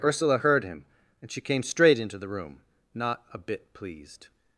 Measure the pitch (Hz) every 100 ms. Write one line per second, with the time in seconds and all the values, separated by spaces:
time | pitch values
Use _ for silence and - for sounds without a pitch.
0 | 143 147 156 127 147 139 95 78 - _
1 | _ _ - - - 135 - - 165 123
2 | 107 98 98 101 80 67 _ _ _ 117
3 | 120 120 _ 98 87 104 _ - 98 78
4 | 71 - - _ _